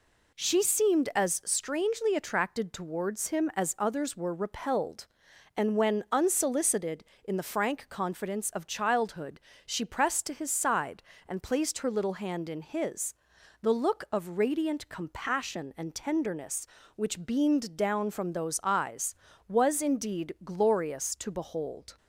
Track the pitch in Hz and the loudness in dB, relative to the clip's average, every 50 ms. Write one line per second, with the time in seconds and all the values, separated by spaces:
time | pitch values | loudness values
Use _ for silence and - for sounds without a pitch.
0 | _ _ _ _ _ _ _ - - - 330 359 415 - - - 427 415 359 311 | _ _ _ _ _ _ _ -4 -2 2 4 4 4 4 4 4 4 6 6 6
1 | 277 - - 208 196 180 - - - - - - - - 277 311 370 427 453 - | 4 4 2 2 2 2 0 -2 -2 -2 -2 -2 -2 -2 -2 0 0 0 0 2
2 | 453 440 381 311 - - - 185 175 - _ 233 220 175 - - 185 156 156 170 | 2 2 2 2 -2 0 0 0 0 0 _ -4 -4 -4 -6 -12 -8 -4 -4 -2
3 | 175 196 214 - - - 320 311 320 311 - 190 185 170 - - 208 220 226 285 | -2 -2 -2 -4 -4 -2 0 0 0 0 2 0 0 0 0 0 -2 0 0 0
4 | 294 269 - 180 170 175 175 165 202 208 - - - 277 262 208 160 - 80 - | -4 -4 -4 -4 -4 -4 -2 -2 -4 -6 -6 -6 -2 0 0 0 0 -2 -6 -14
5 | - _ _ _ _ - - - - - _ - 214 214 214 208 220 214 214 208 | -18 _ _ _ _ -20 -20 -20 -20 -10 _ 0 0 2 4 4 4 4 4 0
6 | 202 _ - 269 330 381 - - 320 277 247 285 330 - - 208 175 165 160 156 | 0 _ 2 4 4 4 4 2 0 2 0 2 2 2 0 0 -2 -4 -6 -6
7 | - _ - _ _ - 196 185 180 - - 214 202 233 285 - - _ - - | -10 _ -20 _ _ -2 -2 -2 -2 -2 0 0 0 0 0 -4 -8 _ -4 -2
8 | 190 180 185 - 208 190 196 214 208 - - 190 165 - - - 208 214 240 240 | -2 -2 -2 -4 -4 -4 -4 -4 -4 -4 -6 -6 -8 -6 -6 -2 2 2 2 2
9 | 226 208 - 180 151 139 151 - _ - - - _ - - - 233 - - - | 2 -2 -4 -10 -10 -10 -12 -16 _ -20 -20 -20 _ -6 -4 -4 -4 -4 2 2
10 | 269 339 - - - - 294 - 320 277 - - - 269 233 185 147 135 - - | 2 2 2 -2 -4 -4 -6 -6 -4 -2 -2 0 2 2 2 2 0 -2 -8 -14
11 | _ - - - _ - 185 185 - - 254 285 311 302 - - - 254 214 214 | _ -20 -20 -20 _ -6 -6 -6 -2 0 0 2 2 0 -2 -2 -2 0 0 2
12 | 196 196 185 185 208 185 180 175 165 170 156 156 160 - - 330 311 170 - - | 0 0 -2 -2 -4 -4 -2 -2 -4 -4 -6 -8 -8 -6 -2 -2 -2 -2 -2 -4
13 | - - - _ _ _ _ _ - - - _ - 220 226 233 247 370 427 - | -6 -6 -8 _ _ _ _ _ -20 -20 -20 _ 2 2 2 4 4 2 0 0
14 | - _ - 202 170 180 175 185 214 247 302 320 311 311 302 294 - _ - - | -4 _ -2 -2 -2 -2 0 2 2 2 2 0 0 0 -2 -4 -6 _ -8 -8
15 | 175 156 - - - - 254 269 254 - - 180 143 139 - - 165 165 - - | -8 -8 -8 -8 -4 -2 -2 -2 -4 -6 -8 -8 -8 -8 -8 -6 -8 -6 -8 -6
16 | - 285 311 320 277 214 175 151 131 - - - - _ - - - - _ - | -4 0 0 2 2 0 -4 -4 -6 -6 -6 -8 -8 _ -20 -20 -20 -20 _ -4
17 | 214 214 - 180 175 - 233 269 294 294 294 277 226 196 160 160 202 202 208 214 | -2 -2 -2 -6 -4 -2 2 4 6 6 6 4 2 -2 -2 0 2 2 2 2
18 | 208 208 202 - 190 175 165 170 160 165 160 - - 196 202 185 147 120 117 - | 0 0 -2 -2 -4 -2 -2 -2 -2 -2 -2 -2 0 2 2 2 0 -2 -6 -6
19 | - - - _ - - - - _ - 190 226 247 285 311 285 302 294 277 226 | -6 -6 -6 _ -20 -20 -20 -20 _ 0 4 6 6 6 4 2 2 2 2 2
20 | 220 214 196 170 165 156 - _ 180 - 180 180 208 220 220 185 165 151 143 135 | 0 -2 -2 -2 -4 -4 -8 _ -10 -10 2 4 6 6 6 4 2 -2 -4 -4
21 | - - - _ - 220 165 175 170 - - 165 151 135 120 - - - - _ | -4 -6 -6 _ -6 -6 -6 -6 -8 -4 -4 -4 -4 -4 -8 -10 -14 -18 -20 _
22 | _ | _